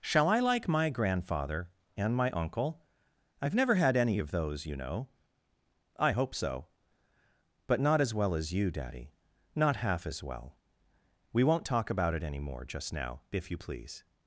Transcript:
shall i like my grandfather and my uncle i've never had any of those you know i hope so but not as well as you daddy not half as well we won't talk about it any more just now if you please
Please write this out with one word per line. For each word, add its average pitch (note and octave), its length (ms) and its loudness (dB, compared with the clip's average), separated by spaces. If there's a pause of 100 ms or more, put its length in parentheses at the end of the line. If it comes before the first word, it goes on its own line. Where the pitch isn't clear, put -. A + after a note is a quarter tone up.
shall - 260 4
i G#3+ 120 4
like B3 280 2
my D#3+ 220 2
grandfather F2 800 0 (260)
and G#2+ 200 0
my B2+ 160 2
uncle A2+ 520 -2 (600)
i've C#3+ 120 -2
never B3 220 4
had C#3 200 6
any A#2+ 220 4
of D2+ 120 -4
those D2+ 360 -2
you D2 100 -4
know C#2+ 320 -4 (880)
i C#3+ 180 2
hope B2+ 220 0
so C2 340 -4 (960)
but - 140 4
not D3 200 4
as A#2+ 140 2
well G2+ 200 2
as D#2+ 200 -2
you G2 160 2
daddy B1 420 -8 (420)
not D3+ 240 2
half G2 280 -2
as - 180 -6
well B1+ 320 -10 (760)
we B2 120 4
won't D#3 220 2
talk A#2 240 -2
about F2 240 2
it D#2+ 100 -2
any C#2+ 160 -4
more C2 240 -6
just C#2 300 -8
now B1+ 280 -6 (100)
if F#2 180 -4
you E2+ 80 -4
please A#1+ 460 -10 (240)